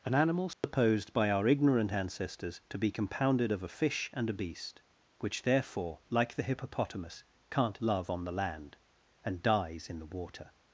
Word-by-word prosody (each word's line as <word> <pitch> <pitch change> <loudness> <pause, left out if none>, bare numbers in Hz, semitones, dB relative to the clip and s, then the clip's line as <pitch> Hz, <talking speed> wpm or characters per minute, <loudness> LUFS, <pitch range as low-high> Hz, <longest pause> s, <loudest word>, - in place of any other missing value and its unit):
An 130 0 0
animal 165 +5 +4
supposed 110 -9 +2
by 110 -3 +4
our 100 +2 +3
ignorant 135 -7 +5
ancestors 95 -3 -4
to - - -6
be 110 - +3
compounded 120 +3 +1
of 100 -3 0
a 90 - -7
fish 150 - 0
and 115 -4 -1
a 105 - -8
beast; 90 -5 -7 0.4
which - - -3
therefore, 125 - +1
like 120 0 +2
the - - -2
hippopotamus, 130 0 -4 0.3
can't - - +1
love 95 -5 +1
on 90 -1 -3
the 90 - -5
land, 85 -6 -4 0.5
and 90 -2 -4
dies 90 -8 +1
in 85 - -8
the 80 - -12
water." 90 +1 -10
105 Hz, 175 wpm, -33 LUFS, 90-125 Hz, 0.5 s, ignorant